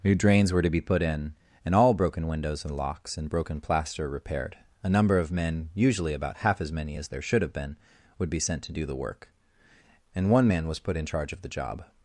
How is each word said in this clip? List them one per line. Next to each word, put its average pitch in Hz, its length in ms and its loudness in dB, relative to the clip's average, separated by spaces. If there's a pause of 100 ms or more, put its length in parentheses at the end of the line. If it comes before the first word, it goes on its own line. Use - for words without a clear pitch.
New 98 120 4
drains 101 360 6
were 90 120 4
to 85 60 4
be 80 120 2
put 85 220 0
in, 76 320 -2 (280)
and 87 120 0
all 120 180 6
broken 85 340 0
windows 76 380 -4
and 73 100 -6
locks 69 420 -8
and 78 120 -6
broken 80 320 -4
plaster 78 480 -2
repaired. 69 480 -6 (260)
A 98 60 0
number 98 300 6
of 78 120 0
men 80 440 -2
usually 95 400 2
about 71 220 -6
half 104 220 2
as 76 120 -6
many 76 260 -6
as 76 140 -8
there - 140 -8
should 113 200 0
have 76 120 -4
been 73 240 -8 (420)
would 85 100 -2
be 80 100 -2
sent 80 240 -4
to - 80 -14
do 78 140 -4
the 69 100 -6
work, 64 340 -8 (840)
and 92 160 0
one 123 180 6
man 85 220 2
was 78 120 -4
put 87 180 -4
in 78 80 -2
charge 76 260 -4
of - 100 -12
the - 60 -12
'job'. 64 380 -8 (180)